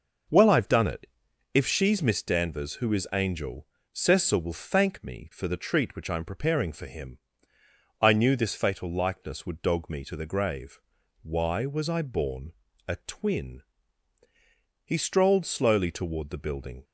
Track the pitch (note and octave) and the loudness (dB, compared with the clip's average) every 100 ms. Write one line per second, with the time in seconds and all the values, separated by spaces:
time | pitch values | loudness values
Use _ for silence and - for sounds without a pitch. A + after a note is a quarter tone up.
0 | _ _ _ D#3+ A3 C#3+ G2+ A#2+ G2+ A1 | _ _ _ 6 8 6 4 2 2 -2
1 | - _ _ _ _ - C3 - G3 G3+ | -14 _ _ _ _ 0 2 2 2 4
2 | C#3 G2 - F2 F2 D2 D2 - A#2 G#2 | 2 0 0 0 0 -4 -8 -4 -2 0
3 | - G2 F#2+ E2 C#2 C2 - _ _ - | 0 -2 -2 -2 -6 -10 -16 _ _ -2
4 | - F#3 - G2 E2 E2 - F#3+ G3 - | 2 4 4 0 -2 -10 0 2 2 -2
5 | - A#1 - - F2+ F2 - E3+ - - | -12 -12 -14 -8 -4 -4 0 0 0 -6
6 | E2 E2 E2 G2 D3 D#3+ F2 - C2+ D#2 | -6 -6 -6 -4 -2 0 -2 -6 -12 -12
7 | C2+ B1 _ _ _ _ _ _ _ _ | -12 -14 _ _ _ _ _ _ _ _
8 | A2 A2 B2 C3 A2 - G#2 G2 F2+ F2+ | 4 6 4 2 -2 0 -2 -2 -6 -2
9 | F2+ F#2 - - - D#2+ F#2 E2+ - D2+ | -2 -4 -10 -10 -10 -2 0 0 -2 -8
10 | C#2 D2+ D#2 G2 G2 C#2 - - _ _ | -8 -8 -4 -2 -2 -4 -10 -20 _ _
11 | _ _ E2 D#2+ E2 F2+ C3+ D3 D3+ E3+ | _ _ -4 -2 0 0 -2 -4 -2 -4
12 | C#3+ G#2+ C#2 C2 C#2+ _ _ _ - F2+ | -2 -2 -2 -4 -10 _ _ _ -8 -8
13 | - - G#3 D3 C2 C2 _ _ _ _ | -8 -6 -2 -2 -4 -14 _ _ _ _
14 | _ _ _ _ _ _ _ _ _ D3+ | _ _ _ _ _ _ _ _ _ -4
15 | - F#3+ F#3 G3 E3 - B2+ G#2+ F2+ - | 0 2 4 2 0 0 4 4 2 -4
16 | F2 D#2+ D2 D2+ D#2+ C#2 C2+ B1 - | -6 -4 -6 -6 -6 -6 -8 -14 -16